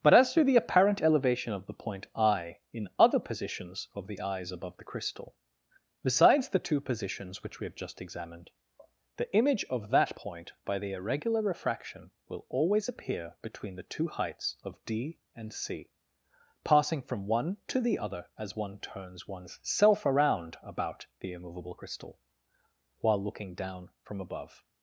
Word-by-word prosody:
But 150 - +9
as 255 +2 +10
to 320 - +7
the 270 -2 +5
apparent 200 -3 +6
elevation 130 -7 +3
of 95 -1 -7
the 105 - -9
point 100 -3 -7
I 100 -6 +2 0.2
in 105 -5 -6
other - - +8
positions 90 +1 -6
of 100 -2 -7
the 105 -3 -8
eyes 95 -2 -4
above 90 0 -9
the - - -16
crystal, - - -6 0.7
besides 130 - +7
the 190 - +3
two 150 -4 0
positions 100 -7 -5
which - - -9
we - - -4
have - - -8
just - - -9
examined, 85 0 -10 0.7
the - - -3
image 240 +1 +5
of 115 -5 -4
that - - +4
point 85 0 -10
by 100 - -1
the 100 0 -5
irregular 145 - 0
refraction 195 -5 -3 0.2
will - - -9
always 205 +7 +2
appear 85 - -5
between 95 -3 -9
the 95 - -9
two 160 - -3
heights - - -3
of - - -11
D 120 +9 -4 0.2
and 110 -2 -10
C, - - -5 0.7
passing 150 0 +5
from 100 -6 -6
one 120 - +1
to 260 - +1
the 240 -1 +2
other 100 -4 -6
as 105 -2 -7
one 100 -2 -5
turns 95 -1 -10
one's 90 -3 -10
self 210 0 +5
around 135 - +3
about - - -5
the 95 - -6
immovable 90 0 -10
crystal, - - -10 0.8
while 105 -3 +3
looking 100 -2 -7
down 95 -1 -7
from 100 -1 -8
above. 95 - -9
105 Hz, 165 wpm, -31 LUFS, 95-150 Hz, 0.8 s, as